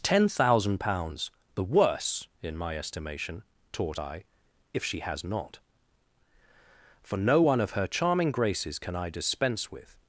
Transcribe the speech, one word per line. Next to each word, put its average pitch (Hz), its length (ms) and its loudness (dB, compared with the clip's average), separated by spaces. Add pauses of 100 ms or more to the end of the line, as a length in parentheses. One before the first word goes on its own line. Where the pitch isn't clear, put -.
Ten 202 240 6
thousand 110 520 4
pounds 85 520 -4 (240)
the 95 80 -2
worse 107 640 0 (140)
in 80 160 -8
my 82 200 -4
estimation, 78 680 -8 (280)
taught 78 300 -4
I, 76 260 -8 (500)
if - 100 -4
she - 160 -6
has 78 240 -6
not; 92 360 -8 (1400)
for - 160 -4
no 127 240 6
one 139 220 6
of 101 100 0
her 98 160 0
charming 175 440 0
graces 107 480 -2
can 90 160 -6
I 90 140 -4
dispense 104 640 -2
with. 65 240 -16 (140)